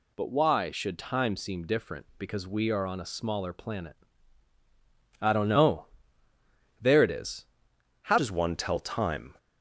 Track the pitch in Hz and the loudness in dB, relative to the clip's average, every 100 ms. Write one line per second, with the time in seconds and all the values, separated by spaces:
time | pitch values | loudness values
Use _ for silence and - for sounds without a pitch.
0 | _ - - 127 156 127 85 - 104 87 | _ -8 -4 2 4 2 0 -4 -4 -6
1 | - 127 123 95 - 92 82 113 - 73 | -4 0 0 -2 -4 -8 -2 -4 -2 -12
2 | - - 98 104 92 104 110 104 95 92 | -12 -12 -6 -6 -4 -2 0 0 -2 -6
3 | 85 - 117 104 90 - - 104 82 - | -8 -6 -4 -4 -4 -8 -8 -8 -8 -14
4 | _ _ _ _ _ _ _ _ _ _ | _ _ _ _ _ _ _ _ _ _
5 | _ _ 107 107 104 107 151 80 - - | _ _ 2 2 4 6 4 2 -10 -20
6 | _ _ _ _ _ _ _ _ 120 147 | _ _ _ _ _ _ _ _ 6 6
7 | 110 64 50 - _ _ _ _ _ _ | 6 0 -8 -12 _ _ _ _ _ _
8 | - 214 120 87 85 82 - 82 - - | 0 2 2 0 0 0 -2 -4 -4 -2
9 | 98 73 62 - _ _ | -2 -2 -8 -20 _ _